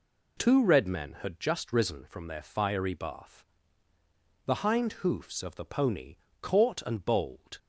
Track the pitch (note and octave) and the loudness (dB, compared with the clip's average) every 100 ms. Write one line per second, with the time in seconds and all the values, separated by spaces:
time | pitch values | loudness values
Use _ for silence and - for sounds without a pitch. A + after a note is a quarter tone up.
0 | _ _ _ _ A#3 C4+ A3 D3 F#2+ F2 | _ _ _ _ 4 6 8 6 4 -4
1 | D2 C2 G2 F2 - E3+ - A#2+ A2 D2 | -6 -8 -8 -6 -4 -4 0 0 2 -4
2 | C2 F#2+ E2 D#2 - - G2+ G2+ F#2+ E2+ | -12 -10 -8 -10 -6 -2 0 0 -2 -4
3 | D#2+ - - - _ _ _ _ _ _ | -8 -10 -18 -20 _ _ _ _ _ _
4 | _ _ _ _ - B2+ G#3 A#3 A#3+ - | _ _ _ _ -4 -2 0 0 -2 -2
5 | F3+ F#2+ - - F2+ - F2 - C#3 F2 | -2 -2 -6 -10 -10 -10 -8 -2 0 -2
6 | C2 - _ _ - G3 A#3+ - - A2 | -8 -20 _ _ 0 2 2 0 -6 -4
7 | G#2 A2 D2 B1+ _ - | 2 0 0 -8 _ -20